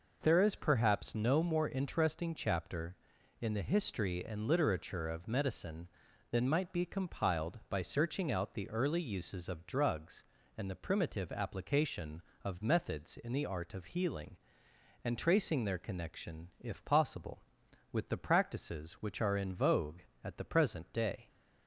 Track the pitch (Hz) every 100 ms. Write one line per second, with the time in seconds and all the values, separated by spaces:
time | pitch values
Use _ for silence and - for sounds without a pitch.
0 | _ _ 156 170 208 - - 113 110 101
1 | - 110 113 147 170 160 156 131 135 -
2 | 160 - 170 160 110 85 - 85 85 90
3 | _ _ _ _ 113 107 87 202 - -
4 | 98 87 - 107 110 175 135 92 - 90
5 | 82 82 92 123 139 - 82 80 85 _
6 | - _ _ 120 127 160 180 170 180 196
7 | 185 - 101 82 82 107 - 98 - -
8 | 165 - 170 98 101 - 98 110 135 170
9 | 151 95 - 95 85 85 - 131 143 80
10 | 78 - - _ _ - 98 92 - 208
11 | 175 104 87 - 101 120 - 143 156 -
12 | 80 78 - _ 101 90 110 165 - 78
13 | 73 - 117 131 113 92 87 95 - 175
14 | 180 85 78 - _ _ _ _ _ _
15 | 120 120 - 202 - 143 104 92 - 92
16 | 82 - - 80 87 _ 123 98 - 147
17 | - 90 - - - _ _ - _ 113
18 | - 87 - 170 196 - - 78 80 -
19 | 107 - 107 101 95 90 143 131 76 85
20 | - _ 98 - - 165 147 82 80 113
21 | 110 - - _ _ _